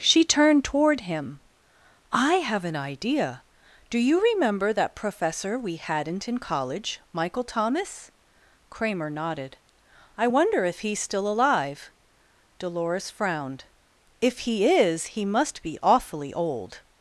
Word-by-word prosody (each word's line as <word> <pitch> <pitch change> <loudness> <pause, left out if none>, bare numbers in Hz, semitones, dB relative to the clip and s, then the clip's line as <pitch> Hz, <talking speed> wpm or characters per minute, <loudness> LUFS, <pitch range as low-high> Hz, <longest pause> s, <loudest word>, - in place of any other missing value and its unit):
She 330 - +8
turned 300 -2 +6
toward 295 0 +3
him. 155 -6 -7 0.7
"I 295 +9 +4
have 215 - -1
an 170 -2 -4
idea. 145 - -3 0.5
Do 235 - +1
you 280 +9 +4
remember 225 - +2
that 205 - -1
professor 195 +2 -3
we 190 -9 -6
hadn't 160 +4 -4
in 240 +1 -3
college. 140 - -4
Michael 175 +9 -3
Thomas?" 245 - -3 0.6
Kramer 190 -9 -3
nodded. 150 -3 -7 0.6
"I 230 +3 +2
wonder 295 - +3
if 175 -1 -2
he's 210 -1 -3
still 200 0 -2
alive." 210 - +1 0.7
Dolores 175 +1 -4
frowned. 150 -10 -4 0.6
"If 245 +1 +1
he 225 -5 +1
is 165 - +4
he 210 - -2
must 255 +9 0
be 160 - -8
awfully 150 - +2
old." 160 - -5
205 Hz, 130 wpm, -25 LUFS, 165-250 Hz, 0.7 s, She